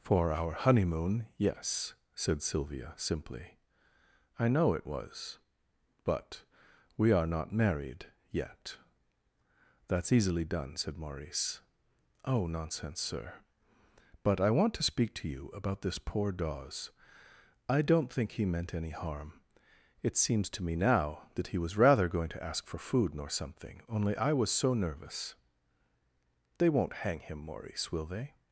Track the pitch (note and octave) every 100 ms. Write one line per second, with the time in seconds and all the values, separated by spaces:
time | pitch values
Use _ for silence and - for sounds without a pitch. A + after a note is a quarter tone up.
0 | - F#2+ E2+ D#2 E2 E2 C3 B2 F2+ D#2+
1 | F2 A2+ A2 _ G2+ - - - - -
2 | _ - - D2+ - D#2+ C#2+ C#2 A#1+ -
3 | - E2 - B1 - _ _ _ _ _
4 | _ _ _ - A#2+ C#3 D#3 D#2+ - C#2
5 | - - - - _ _ _ _ _ _
6 | - D#2 - - _ _ - _ _ -
7 | A2+ F#2+ E2 E2 - A2 A2 D2+ C#2 B1
8 | - _ _ E2+ - - - - _ _
9 | _ _ _ _ _ _ _ _ - F2+
10 | - B2 G2 E2+ E2 E2+ C2+ - - D#2
11 | D2+ C#2 D2 - - - _ _ _ _
12 | _ _ C3+ B2+ F2 E2 D#2+ - D2 -
13 | - C#2+ A1 - _ _ _ _ _ _
14 | _ - G#2 F#2 G2+ B2 A3 - - -
15 | A#2 - D#2+ C2+ C#2+ - G2 G2 F#2 -
16 | - G#2+ G#2 F#2 D#2+ D2 C2+ - - _
17 | - - - - _ _ - C#3 D3+ E3
18 | B2 - A2 - G2 E2+ E2+ E2+ E2 D#2
19 | E2 D2 D2+ - _ _ _ _ _ _
20 | A#2+ - - A2 G2 - E2+ E2 G2+ A2+
21 | D2+ D2+ - - - F2+ E2+ G#2 B2 B2+
22 | F2+ F2 E2 - E2 - - - - C3
23 | G2 D2 C#2+ - D2 - - - - A2
24 | G2+ G#2 B2 D3 G#2+ - C3 B2 F2 C#2
25 | - - - - _ _ _ _ _ _
26 | _ _ _ _ _ _ E3+ C#3+ F2+ -
27 | - D#2+ - D#2 D#2 G#1+ - - - E2
28 | D#2 F#2+ C#3 _ _